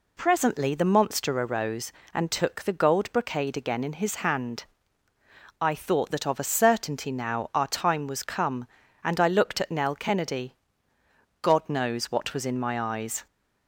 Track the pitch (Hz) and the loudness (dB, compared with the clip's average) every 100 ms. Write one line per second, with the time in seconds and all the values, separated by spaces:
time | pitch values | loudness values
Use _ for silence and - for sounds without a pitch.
0 | _ - 330 359 247 - 139 147 180 208 | _ -2 0 4 2 2 -2 2 4 4
1 | 208 - - 127 120 113 110 113 - - | 4 0 -2 -2 0 0 0 -4 -8 -14
2 | - 165 165 - 175 - - 175 156 175 | -8 -4 -2 0 -2 -2 -6 2 4 4
3 | 208 240 - 151 139 135 127 120 139 151 | 2 -2 -2 -4 -2 -4 -4 -2 -4 -4
4 | 208 - 175 143 120 117 - _ _ _ | -4 -2 0 0 -2 -8 -12 _ _ _
5 | _ _ _ - - _ 160 156 - 160 | _ _ _ -20 -20 _ -2 0 0 0
6 | - 151 143 131 139 - 226 226 - 143 | 2 -2 -2 -2 -2 4 4 4 -2 -6
7 | 143 127 117 117 - 139 139 - 180 156 | -6 -4 -4 -4 -2 0 0 2 2 0
8 | 143 135 - - 160 127 123 _ _ _ | -4 -8 -6 -2 -2 -2 -8 _ _ _
9 | 165 165 170 185 - - - 160 139 147 | -4 2 4 4 2 -2 -4 0 -2 -2
10 | - 196 156 135 127 _ _ _ _ _ | -2 -2 -2 -6 -6 _ _ _ _ _
11 | _ _ _ _ 180 156 - 143 123 117 | _ _ _ _ 4 4 4 -2 0 -2
12 | - 120 - 139 127 123 123 120 113 110 | -2 -2 -2 -4 -4 -2 -2 -2 -2 -4
13 | 110 - - _ _ _ | -6 -8 -10 _ _ _